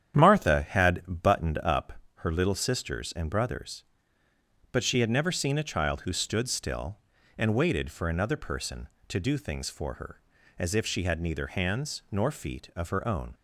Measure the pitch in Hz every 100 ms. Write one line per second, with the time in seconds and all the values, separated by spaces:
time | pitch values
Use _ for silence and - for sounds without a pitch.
0 | _ 143 170 208 90 73 71 98 90 87
1 | - 85 95 101 82 76 85 65 - -
2 | - - 87 82 90 95 - 127 - 60
3 | - - 80 101 123 - - - _ _
4 | _ _ _ _ _ _ _ 127 - 127
5 | 113 120 151 - 139 143 151 - 76 69
6 | - 90 - 104 127 - - 58 69 104
7 | _ _ _ - 110 107 170 80 67 -
8 | 85 82 107 151 - 64 - 62 60 _
9 | _ 101 90 143 - 71 67 - 71 60
10 | - - _ _ _ - 87 107 - -
11 | 90 82 85 73 69 - 90 110 147 -
12 | _ 101 120 - 73 64 - - 87 98
13 | 120 90 60 -